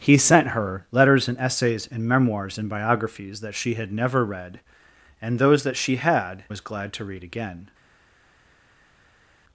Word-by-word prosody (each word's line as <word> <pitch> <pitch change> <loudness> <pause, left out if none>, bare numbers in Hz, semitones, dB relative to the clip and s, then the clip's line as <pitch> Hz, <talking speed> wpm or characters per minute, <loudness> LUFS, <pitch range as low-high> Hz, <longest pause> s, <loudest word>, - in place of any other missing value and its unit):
He 145 0 +7
sent 155 +2 +7
her 100 -5 -5
Letters 135 0 +5
and 120 +1 -4
Essays 125 -4 -1
and 115 -1 -5
Memoirs 110 -7 0
and 110 0 -6
Biographies 110 -1 -4
that 110 -2 -11
she 120 +3 -3
had 110 -3 -8
never 125 +3 0
read 90 -3 -12 0.6
and 115 +2 -4
those 140 +3 +5
that 135 -2 -4
she 130 0 0
had 125 - 0
was 105 -2 -11
glad 100 -1 -10
to 110 - -8
read 95 -2 -13
again. 95 -1 -11
115 Hz, 155 wpm, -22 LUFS, 100-130 Hz, 0.6 s, He